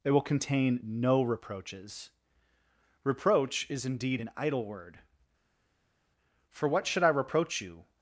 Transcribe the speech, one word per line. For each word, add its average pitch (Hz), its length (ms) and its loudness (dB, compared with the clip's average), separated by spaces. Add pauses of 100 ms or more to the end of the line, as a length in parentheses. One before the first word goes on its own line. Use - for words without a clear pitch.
It 143 80 2
will 143 100 6
contain 135 600 0
no 117 400 2
reproaches. 101 880 -6 (920)
Reproach 139 680 2
is 135 160 -6
indeed 127 380 -2
an 117 180 -8
idle 135 300 -2
word: 90 340 -14 (1500)
for - 180 -4
what 175 200 0
should 180 160 0
I 170 60 8
reproach 151 520 0
you? 85 240 -14 (160)